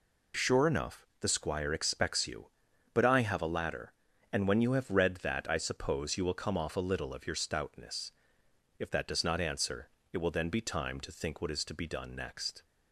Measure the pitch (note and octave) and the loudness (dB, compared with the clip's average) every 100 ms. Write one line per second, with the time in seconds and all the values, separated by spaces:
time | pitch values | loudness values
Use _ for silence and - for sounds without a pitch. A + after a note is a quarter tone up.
0 | _ _ _ - - C3 D#3 G#2+ A#1+ - | _ _ _ -4 4 6 6 2 -2 -8
1 | _ _ G2+ - E2+ D2+ D2 D#2 - - | _ _ -2 0 0 0 0 0 -2 0
2 | F#2 - - G#1+ - _ _ _ _ - | 0 0 -4 -8 -16 _ _ _ _ 4
3 | A#2+ C3 A2 F2+ E2 E2+ E2 B1+ - _ | 6 6 4 0 0 0 -2 -6 -12 _
4 | _ _ _ G#2+ G2 G#2+ A#2+ C3+ B2 G2 | _ _ _ 2 6 6 6 2 4 4
5 | F#2 F2+ D#2 C2+ - D#2+ - - - C#2 | 4 2 -4 -4 0 -2 0 -4 -2 0
6 | D2 - F2+ F2+ - F#2+ D2+ G2 F#2 F#2+ | 0 0 0 0 -2 0 0 -2 0 -2
7 | C#2 C2+ - D#2 - D#2+ C#2+ - A#1+ - | -2 -6 -6 -4 -2 -2 -4 -10 -10 -8
8 | - _ _ _ _ _ _ _ - D2 | -8 _ _ _ _ _ _ _ -4 -4
9 | - D2+ F2 E2 E2 C#2+ - B1 - _ | -2 -2 0 0 0 -2 -4 -4 -10 _
10 | _ F#2 E2 E2 E2+ A2 - E2+ C2 C2+ | _ -2 0 2 0 0 -2 -4 -2 -6
11 | - - E2 D2 E2 D2 - D#2 E2 C#2+ | -10 -6 -6 -4 -4 -4 -6 -6 -6 -6
12 | B1+ B1+ B1 - - - _ _ _ | -8 -10 -10 -6 -8 -8 _ _ _